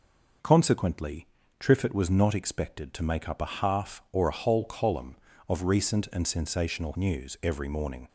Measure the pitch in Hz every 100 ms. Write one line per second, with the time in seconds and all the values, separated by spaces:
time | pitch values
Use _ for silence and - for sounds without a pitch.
0 | _ _ _ _ - 160 - 117 92 -
1 | 76 76 - _ _ _ - 135 - 98
2 | 87 95 104 101 - - 80 - 69 -
3 | 80 80 - - 76 - 101 98 101 -
4 | _ 92 82 - - 113 107 - 113 78
5 | 65 - - - - 87 90 101 - 107
6 | - 90 85 85 80 90 85 - 80 78
7 | 98 73 67 - 85 71 71 76 73 64
8 | 64